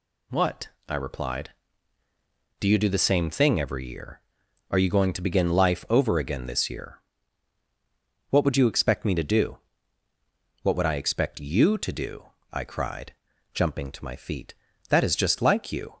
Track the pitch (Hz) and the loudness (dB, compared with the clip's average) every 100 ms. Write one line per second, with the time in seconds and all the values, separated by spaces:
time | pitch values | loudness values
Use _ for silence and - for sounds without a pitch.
0 | _ _ _ 127 175 - - _ - 73 | _ _ _ -2 -2 -4 -16 _ -8 -6
1 | 67 - 67 65 73 _ _ _ _ _ | -6 -6 -6 -6 -10 _ _ _ _ _
2 | _ _ _ _ _ _ 101 104 104 92 | _ _ _ _ _ _ 2 4 2 0
3 | - 92 80 - 147 95 69 65 64 50 | 0 0 0 2 2 2 -2 -6 -8 -12
4 | - - _ _ _ _ _ 95 95 98 | -14 -18 _ _ _ _ _ 0 2 2
5 | 95 92 90 92 87 87 92 90 - 120 | 0 0 0 2 2 4 4 2 0 2
6 | 123 82 69 67 62 60 - 57 - - | 2 0 -2 -6 -6 -6 -6 -8 -12 -20
7 | _ _ _ _ _ _ _ _ _ _ | _ _ _ _ _ _ _ _ _ _
8 | _ _ _ 139 139 135 120 - - 104 | _ _ _ 2 4 4 4 4 0 0
9 | 107 87 76 107 87 - _ _ _ _ | 2 0 2 2 2 -4 _ _ _ _
10 | _ _ _ _ _ _ 98 82 80 73 | _ _ _ _ _ _ -2 0 0 0
11 | 71 - 78 - 71 87 170 214 - 71 | -4 -2 -4 -4 -2 4 4 2 -4 -4
12 | 62 52 - _ _ 71 62 - 60 53 | -6 -8 -18 _ _ -8 -8 -6 -6 -6
13 | - _ _ _ _ - 85 73 69 - | -14 _ _ _ _ -2 0 0 -8 -10
14 | 67 65 - 71 57 - _ _ _ 156 | -12 -10 -8 -8 -10 -20 _ _ _ 0
15 | 127 - 92 - 120 214 - 69 50 - | 2 0 -2 2 2 0 -2 -8 -8 -16